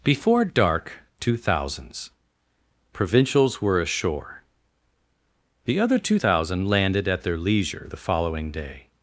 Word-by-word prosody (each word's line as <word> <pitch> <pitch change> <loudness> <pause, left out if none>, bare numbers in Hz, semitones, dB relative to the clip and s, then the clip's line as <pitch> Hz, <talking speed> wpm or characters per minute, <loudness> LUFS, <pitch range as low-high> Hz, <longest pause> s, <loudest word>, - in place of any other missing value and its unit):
Before 225 - +3
dark 185 - +1 0.3
two 120 -1 0
thousands 80 -12 -4 0.8
Provincials 130 +1 +2
were 100 -3 +2
ashore. 85 - -3 1.2
The - - 0
other 245 +3 +3
two 215 -2 +1
thousand 90 - +1
landed 100 0 +2
at 90 0 -1
their 85 -2 -2
leisure 95 -1 -2
the - - -11
following 80 -2 -3
day. 75 -3 -11
100 Hz, 120 wpm, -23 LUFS, 85-135 Hz, 1.2 s, Before